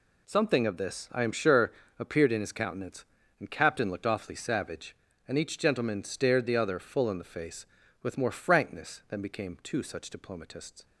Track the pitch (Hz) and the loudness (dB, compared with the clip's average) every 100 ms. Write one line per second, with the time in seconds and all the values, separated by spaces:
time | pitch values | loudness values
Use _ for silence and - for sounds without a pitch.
0 | _ _ - 196 220 147 113 87 95 - | _ _ -2 0 4 4 2 -2 -6 -6
1 | - 123 117 - 160 131 107 - - - | -8 -2 -2 2 6 6 6 -2 -20 -12
2 | 120 151 139 113 101 - 107 90 92 - | -2 4 4 4 -4 -4 -4 -4 -10 -14
3 | - _ _ _ 101 - 147 - 107 90 | -20 _ _ _ -12 2 2 4 -2 0
4 | 117 110 - 85 - 110 85 82 - _ | 0 -2 -4 -10 -2 -2 -2 -10 -12 _
5 | _ _ - 135 160 - 160 123 117 101 | _ _ -4 -2 -2 0 0 2 -2 -4
6 | - - 127 127 120 120 104 90 - 143 | -8 0 4 4 2 0 0 -4 -2 0
7 | 117 90 85 87 82 - - _ _ _ | 0 -2 -6 -10 -10 -12 -18 _ _ _
8 | 123 - 123 - - 170 - 85 80 - | -8 -2 -2 -2 4 4 4 -8 -14 -18
9 | _ 104 98 - 95 85 - 151 - 87 | _ -8 -6 -6 -8 -10 -4 -4 -4 -10
10 | - 92 - 90 78 85 - - - _ | -12 -14 -12 -12 -12 -16 -16 -20 -20 _